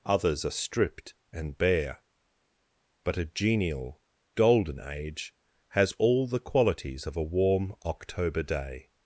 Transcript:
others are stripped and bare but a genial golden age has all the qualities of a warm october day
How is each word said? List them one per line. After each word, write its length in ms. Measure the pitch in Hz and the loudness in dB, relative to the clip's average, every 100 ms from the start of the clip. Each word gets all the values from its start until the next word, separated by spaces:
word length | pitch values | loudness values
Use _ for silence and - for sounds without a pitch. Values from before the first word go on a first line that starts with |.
others 400 | - 101 87 73 | 2 2 2 0
are 60 | 76 | -4
stripped 600 | - - 120 104 - - _ _ | -6 -6 0 -2 -2 -20 _ _
and 240 | 80 78 69 | -8 -8 0
bare 440 | 90 87 69 65 _ _ _ _ _ _ _ _ _ _ | 2 2 0 -10 _ _ _ _ _ _ _ _ _ _
but 140 | - 87 | -6 -4
a 80 | |
genial 760 | 80 - 101 113 90 69 64 - _ _ _ | -6 0 2 2 0 -2 -8 -12 _ _ _
golden 440 | - 110 120 82 67 | 2 6 6 2 -6
age 540 | 69 73 78 76 - _ _ _ _ | -10 -8 -8 -8 -14 _ _ _ _
has 240 | 101 98 - | 2 2 4
all 300 | 113 127 131 | 2 4 0
the 120 | 123 | -4
qualities 680 | - 135 113 82 69 67 78 | 0 2 4 2 -6 -8 -6
of 100 | 76 | -4
a 60 | |
warm 520 | 78 90 95 95 95 - | -2 2 4 2 0 -6
october 580 | 85 - - - 87 82 | -6 -6 -8 -4 -2 -2
day 480 | 73 76 67 65 - _ | -2 -4 -4 -12 -16 _